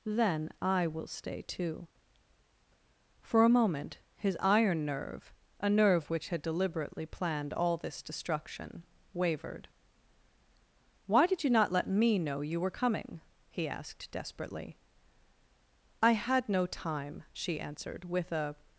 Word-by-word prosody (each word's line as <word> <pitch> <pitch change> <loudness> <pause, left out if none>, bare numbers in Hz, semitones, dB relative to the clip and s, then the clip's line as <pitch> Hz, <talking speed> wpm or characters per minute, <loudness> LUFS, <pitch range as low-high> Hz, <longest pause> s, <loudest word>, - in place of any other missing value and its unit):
"Then 210 -8 +1
I 185 -2 +2
will 160 0 -6
stay - - -7
too." 170 -1 -5 1.3
For 225 -1 +5
a 230 +1 +8
moment 200 -12 +1 0.2
his 195 -3 -1
iron 195 -5 +4
nerve 145 -1 -6 0.3
a 205 - +1
nerve 200 -7 +5
which 165 -1 -2
had 170 -3 -2
deliberately 160 -1 -2
planned 155 -3 -3
all 170 -1 +1
this - - -7
destruction 155 +1 -6 0.3
wavered. 175 -4 -2 1.4
"Why - - +6
did 370 -3 -1
you 280 - +3
not 220 -5 +5
let 180 0 +2
me 215 +2 +4
know 145 -5 -2
you 160 +3 -2
were 185 +2 0
coming?" 235 +3 -2 0.3
he - - -2
asked - - -9
desperately. - - -8 1.2
"I 230 +1 +8
had 250 +3 +1
no 185 -3 +2
time," 150 -5 -6
she 170 -5 -3
answered, 150 +4 -8
with 175 -1 -2
a 150 -2 -2
175 Hz, 135 wpm, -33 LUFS, 160-210 Hz, 1.4 s, a